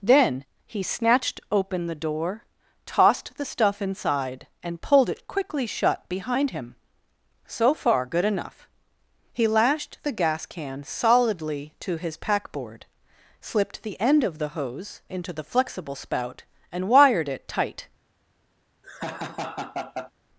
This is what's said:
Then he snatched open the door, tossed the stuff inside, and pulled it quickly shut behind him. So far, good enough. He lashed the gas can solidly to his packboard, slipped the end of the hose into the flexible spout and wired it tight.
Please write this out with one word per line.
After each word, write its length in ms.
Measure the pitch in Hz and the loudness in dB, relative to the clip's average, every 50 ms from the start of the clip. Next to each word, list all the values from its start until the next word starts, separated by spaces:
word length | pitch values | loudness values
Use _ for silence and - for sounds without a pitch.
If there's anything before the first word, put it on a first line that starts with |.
Then 440 | 202 196 254 294 254 160 127 135 - _ _ _ _ | 6 8 6 8 6 4 0 -4 -8 _ _ _ _
he 160 | _ - 208 | _ -6 -6
snatched 580 | 185 - - - 226 226 233 254 - - - - _ _ | -6 -4 -4 0 2 2 2 2 2 -4 -8 -10 _ _
open 340 | 214 202 185 _ 190 180 170 | 0 0 0 _ -4 -4 -4
the 100 | 170 165 | -4 -6
door, 480 | 147 165 156 151 156 160 175 208 220 _ _ _ _ _ _ _ _ _ | -4 -4 -4 -2 -2 -2 -4 -4 -8 _ _ _ _ _ _ _ _ _
tossed 500 | - - - 185 202 233 - - - _ | -4 4 6 6 6 6 2 -8 -14 _
the 80 | - 285 | -8 -8
stuff 380 | - - - 226 202 202 - 202 | -8 0 2 2 2 2 0 -4
inside, 640 | 190 190 - - 175 143 143 131 131 131 131 - _ _ _ - | -4 -4 -2 -2 -2 -2 0 -2 -6 -8 -12 -16 _ _ _ -8
and 180 | 175 170 - | -8 -8 -8
pulled 300 | - - 285 277 247 185 | 2 6 6 6 6 4
it 160 | - - _ | -2 -6 _
quickly 400 | - - 392 381 - - 285 247 | -6 -4 -4 -4 -2 -4 -4 -4
shut 420 | 208 - - - 165 139 - _ _ | -4 -4 0 2 2 2 0 _ _
behind 400 | 180 190 185 240 254 262 285 269 | -6 -6 -4 -2 0 0 0 -2
him. 260 | 185 151 120 120 120 _ _ _ _ _ _ _ _ _ _ _ _ _ _ | -2 -6 -10 -10 -16 _ _ _ _ _ _ _ _ _ _ _ _ _ _
So 280 | - - - 226 247 311 | -18 -2 2 4 4 4
far, 320 | - - 185 151 127 127 | 4 2 2 2 2 0
good 200 | 127 165 170 185 | 0 0 0 2
enough. 420 | 214 208 170 - - - - - _ _ _ _ _ _ _ _ _ _ _ _ _ | 2 0 -2 -4 -8 -14 -20 -20 _ _ _ _ _ _ _ _ _ _ _ _ _
He 160 | _ - 226 220 | _ 0 0 2
lashed 500 | 220 220 226 254 294 302 - _ - _ | 4 4 4 2 2 -2 -4 _ -16 _
the 100 | - 294 | -8 -6
gas 340 | 226 190 175 160 156 156 - | -2 0 0 0 0 -2 -6
can 380 | _ - 170 151 135 135 139 143 | _ -10 -8 -8 -6 -6 -8 -10
solidly 920 | - - - - 226 240 247 247 233 202 160 156 156 151 143 147 151 _ _ | -10 -8 0 4 4 4 4 4 2 -2 -2 -4 -4 -4 -4 -6 -12 _ _
to 180 | - - - 156 | -4 -4 -4 -4
his 180 | 180 165 156 | -4 -6 -8
packboard, 680 | - - - 208 202 - - - 147 127 107 110 113 - _ _ _ _ _ _ _ _ _ _ _ | -6 -2 -2 -2 -2 -2 -6 -8 -8 -8 -8 -12 -16 -20 _ _ _ _ _ _ _ _ _ _ _
slipped 420 | - - - 214 202 - - - | -16 -2 0 0 0 -2 -6 -12
the 180 | - 220 165 - | -10 -10 -4 -2
end 240 | 196 262 294 302 262 | 2 4 4 4 2
of 140 | 190 156 151 | 0 -2 -4
the 120 | 151 147 | -6 -6
hose 520 | 147 170 143 120 120 147 202 - - - _ _ | -4 -4 -6 -4 -6 -8 -12 -12 -16 -20 _ _
into 220 | 190 180 175 - | -8 -6 -6 -6
the 120 | 160 156 147 | -8 -8 -10
flexible 520 | _ - 247 262 - - 190 156 143 139 | _ 0 0 0 0 -6 -10 -8 -8 -10
spout 480 | - - - 151 131 123 123 127 - - _ _ _ _ _ | -10 -6 -6 -4 -4 -4 -6 -8 -14 -20 _ _ _ _ _
and 160 | - 180 185 196 | -6 -6 0 6
wired 400 | 240 269 285 269 233 175 151 139 | 8 8 8 8 6 2 -2 -2
it 200 | 135 - _ - | -6 -8 _ -6
tight. 400 | - 196 151 113 - - - _ _ _ _ _ _ _ _ _ _ _ _ _ _ _ _ _ _ _ _ - - - - - - - 165 143 - - 147 - - - 143 - - 143 131 - _ 127 131 - _ _ _ _ _ | -2 -2 -2 -2 -4 -12 -18 _ _ _ _ _ _ _ _ _ _ _ _ _ _ _ _ _ _ _ _ -20 -14 -10 -10 -10 -8 -8 -10 -10 -8 -8 -8 -8 -8 -10 -10 -8 -8 -8 -8 -6 _ -10 -10 -10 _ _ _ _ _